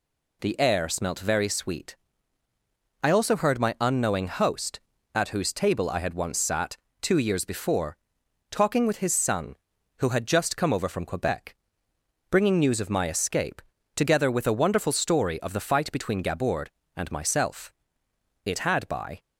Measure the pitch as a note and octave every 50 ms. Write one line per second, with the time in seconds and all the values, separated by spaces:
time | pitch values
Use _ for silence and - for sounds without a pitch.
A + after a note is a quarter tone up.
0 | _ _ _ _ _ _ _ _ - G#2 - - C#3+ C3 G#2+ F#2 E2 E2+ - -
1 | G2 F#2 E2+ - - G2+ A2 G#2+ G#2 G2+ - - - G2 F2 C#2 - - - _
2 | _ _ _ _ _ _ _ _ _ _ _ _ _ _ _ _ _ _ _ _
3 | - C#3+ F3 G#3+ A3+ - A#3 E3+ - D3+ C3 A#2+ A#2+ A2+ - _ A#2+ B2 C3+ B2+
4 | A#2+ A2 G2+ F#2+ F#2 F2+ - - G#3+ D3+ - - - - - - _ _ _ _
5 | _ _ - G#2+ G#2 - - G2+ F#2 - - - G3+ G#3 F3+ - F#2 E2+ - F2
6 | E2 F#2 E2+ F2 F2 E2+ - - - - F2 D#2+ F2 - - _ _ _ _ _
7 | - - G3 D#3 B2 G#2+ G2 F#2 - - F#2 - - F3+ D#3 G2 E2 D2 - _
8 | _ _ _ _ _ _ _ _ _ _ - - G#3 G#3 - A#3+ A#3+ A3 G#3 -
9 | F#3+ F3 - - - - G#2+ F2 D2+ A#1+ C2+ _ _ _ _ _ _ _ _ _
10 | - B2+ A#2 A#2+ A#2 - E3 E3 E3 - - - F3+ E3 A2+ F#2 F2+ F2 - F#2
11 | E2+ - - F2+ - - A2+ - _ - _ _ _ _ _ _ _ _ _ _
12 | _ _ _ _ _ _ - F#3+ G#3 G3+ F#3+ F3 D3+ C3+ A#2+ G#2 G#2 F#2+ G#2 F#2+
13 | F2+ E2 D#2+ - - - - D3+ F2 - - - - _ _ _ _ _ _ -
14 | D#3 C#3 D#3 D3 D3 C3 A#2+ A#2+ - B2 A2 A2 D3+ F#3 G#3 G#3+ - D#3 C3+ -
15 | - - F3 D3+ G#2+ F2 D#2+ - - F2+ F#2+ G2+ - - C#3 C#3 D#3 - - C3+
16 | - - A2 F#2 E2+ F2 D#2+ E2 C3 B2 F2+ D2+ C#2+ - _ _ _ _ _ E2+
17 | F2+ - E2 D2+ D#2 - - D3+ B2 - - - - - _ _ _ _ _ _
18 | _ _ _ _ _ _ _ _ _ G2+ F2+ - - E3+ F#3 D3 - _ D#2 B1
19 | G#1+ - F2+ - _ _ _